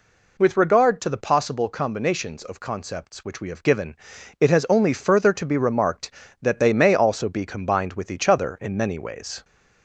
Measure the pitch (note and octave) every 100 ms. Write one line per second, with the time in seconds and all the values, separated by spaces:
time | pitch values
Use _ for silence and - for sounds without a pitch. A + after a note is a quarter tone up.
0 | _ _ _ _ F#3+ F#3+ F3 A3 B3+ G#3+
1 | E3+ C3 - D3 - B2 A2+ - C3+ G#2+
2 | C#3 F3 G2+ D2+ - F#2 - G#2 - F#2
3 | - - - - F#2 E2 - A#2+ E2 -
4 | - - - _ C#3+ E3 - G#3+ G3 B2+
5 | - G3+ G3+ F#3+ D3+ C#3+ B2 A#2 G2 -
6 | - - - _ A#2+ A#2 A#2+ A2 F3+ F#3+
7 | A2+ - G#2+ G2+ F#2+ G2+ F#2 G2 F#2+ F#2+
8 | F#2 F2 - F3 E2 F2+ G#2+ G2 A2 E2+
9 | A#1 A1 - - _ _ _ _